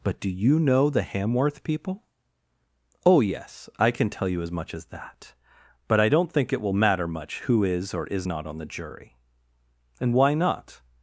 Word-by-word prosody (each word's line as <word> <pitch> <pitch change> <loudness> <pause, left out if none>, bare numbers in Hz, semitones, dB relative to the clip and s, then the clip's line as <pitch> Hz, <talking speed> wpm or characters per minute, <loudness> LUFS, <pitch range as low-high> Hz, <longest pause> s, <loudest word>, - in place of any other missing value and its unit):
"But - - -3
do 100 - -3
you 110 - +2
know 140 -2 +4
the 145 - 0
Hamworth 125 +9 -1
people?" 175 +6 -5 1.0
"Oh, 180 -2 +8
yes; 105 -7 -4
I - - +4
can - - -1
tell 95 - -4
you 90 -2 -2
as 85 0 -7
much 85 0 -7
as 80 0 -10
that. - - -16 0.5
But 110 - +4
I 110 0 +5
don't 165 +4 +3
think 145 -7 0
it - - -1
will 100 -2 -2
matter 95 -4 +3
much 80 -3 -8
who 115 -4 +2
is 90 0 -2
or - - -4
is 95 -2 -4
not 80 -4 -5
on 80 +1 -9
the 80 - -9
jury." - - -12 0.8
"And 120 -1 0
why 140 +3 +5
not?" 165 - -2
105 Hz, 195 wpm, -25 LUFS, 90-145 Hz, 1.0 s, Oh